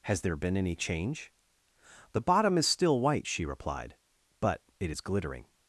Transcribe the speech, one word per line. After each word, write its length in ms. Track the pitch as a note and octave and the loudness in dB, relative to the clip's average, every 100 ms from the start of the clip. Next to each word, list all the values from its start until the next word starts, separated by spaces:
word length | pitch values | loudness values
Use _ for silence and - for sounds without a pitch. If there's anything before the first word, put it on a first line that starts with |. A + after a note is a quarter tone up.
Has 180 | - G2 | -2 -2
there 140 | F#2 | -2
been 220 | D#2 F2+ F#2+ | -2 -2 0
any 180 | F#2 | -2
change?" 560 | E2 - E2 G#2+ D#3 - _ _ _ _ _ - - - | -2 -4 -4 -4 -6 -12 _ _ _ _ _ -20 -20 -6
"The 80 | A2 | -4
bottom 360 | A#2+ F#3 G#3+ F3 | 2 4 4 4
is 100 | - | 2
still 320 | - F3+ B2+ | 2 4 4
white," 280 | C3+ B2+ - | 2 0 -2
she 180 | - | -4
replied, 520 | D2+ C2+ D2+ C2+ A#1+ - _ _ _ _ | -4 -4 -6 -6 -8 -16 _ _ _ _
"but 240 | G#2+ E2+ _ _ | -2 -2 _ _
it 120 | F2+ | -6
is 100 | D2+ | -4
glittering." 460 | - F#2+ D#2 B1+ A1+ _ | -2 -2 -2 -10 -16 _